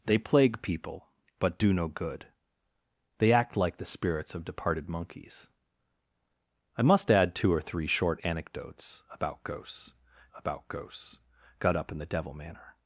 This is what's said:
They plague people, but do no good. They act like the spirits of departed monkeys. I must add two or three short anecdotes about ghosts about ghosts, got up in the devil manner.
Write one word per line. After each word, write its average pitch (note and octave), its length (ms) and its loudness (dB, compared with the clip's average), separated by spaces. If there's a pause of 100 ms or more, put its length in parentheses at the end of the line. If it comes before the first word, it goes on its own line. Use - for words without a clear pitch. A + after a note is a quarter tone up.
They G#2+ 100 6
plague B2 460 4
people, E2 460 -6 (300)
but F2+ 200 0
do G2+ 140 6
no E2+ 140 2
good. D#2 380 -6 (920)
They A2 120 6
act A#2+ 240 2
like F2+ 220 2
the - 80 -8
spirits - 480 -4
of E2+ 120 -8
departed E2 440 -2
monkeys. - 580 -10 (1300)
I - 60 -2
must F3 300 4
add F#2 240 4
two F#2 180 4
or D#2+ 80 0
three D#2+ 260 -4
short E2 360 0
anecdotes - 880 -8
about - 320 -8
ghosts - 500 -10 (420)
about - 320 -8
ghosts, - 500 -14 (400)
got F2+ 160 2
up D#2+ 160 -6
in D#2 80 -8
the D#2 60 -8
devil D#2+ 280 -6
manner. D2+ 420 -16 (120)